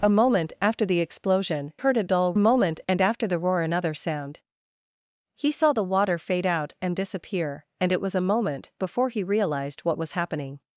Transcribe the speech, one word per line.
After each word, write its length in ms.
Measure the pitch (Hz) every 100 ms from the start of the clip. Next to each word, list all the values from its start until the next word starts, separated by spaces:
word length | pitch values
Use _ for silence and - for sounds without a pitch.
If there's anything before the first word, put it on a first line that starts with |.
A 60 | 208
moment 420 | 202 254 214 165 -
after 240 | 208 226
the 160 | 190 175
explosion, 720 | 165 - 196 190 190 151 143 -
heard 220 | 269 247
a 60 |
dull 300 | 190 180 180 175
moment. 420 | 208 254 185 165 -
And 120 | 180
after 280 | 190 226 202
the 100 | 175
roar 240 | 175 180
another 320 | 160 170 180
sound. 460 | 156 165 151 139 147 _ _ _ _ _ _ _ _ _ _
He 160 | 285
saw 220 | 294 311
the 100 | 233
water 340 | 185 190 202 170
fade 280 | - 180 180
out 260 | 170 151 -
and 160 | 180 175
disappear, 720 | 196 190 - 180 156 143 _ _
and 120 | 180
it 80 | 180
was 140 | 190
a 160 | 185 185
moment 400 | 220 196 139 - _
before 320 | 185 - 254
he 120 | 220
realized 600 | 180 208 185 143 139 -
what 160 | 170 160
was 140 | 160
happening. 480 | 185 170 151 139 139 _